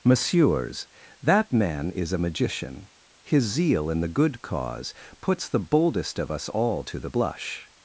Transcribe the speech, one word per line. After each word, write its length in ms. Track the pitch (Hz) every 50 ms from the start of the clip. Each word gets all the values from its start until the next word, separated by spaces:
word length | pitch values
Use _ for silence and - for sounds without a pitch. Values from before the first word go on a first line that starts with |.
| _
Messieurs, 840 | 123 127 127 - - - 175 156 107 78 65 62 - - - - _ - - - - - _
that 320 | - 127 185 214 214 _ 127
man 380 | 113 104 87 78 73 73 90
is 200 | - 92 87 78
a 60 | 92
magician! 720 | 85 87 85 82 - - - - - - 65 65 - - - _ _ _ _ _ _
His 220 | _ - 156 143 120
zeal 460 | 107 101 143 175 165 113 80 76 80
in 120 | 80 82
the 60 | 85
good 340 | 82 82 131 151 156 127 -
cause 540 | - - 92 73 64 60 58 58 - - - - - - - _
puts 260 | - - 185 - -
the 120 | - - 117
boldest 580 | 95 - 147 151 165 170 117 95 82 - -
of 140 | - 76 73
us 180 | 78 76 - -
all 340 | - 110 117 120 98 73
to 180 | 69 - - 71
the 100 | 67
blush. 640 | 69 - 120 113 78 - - - - - - - - _ _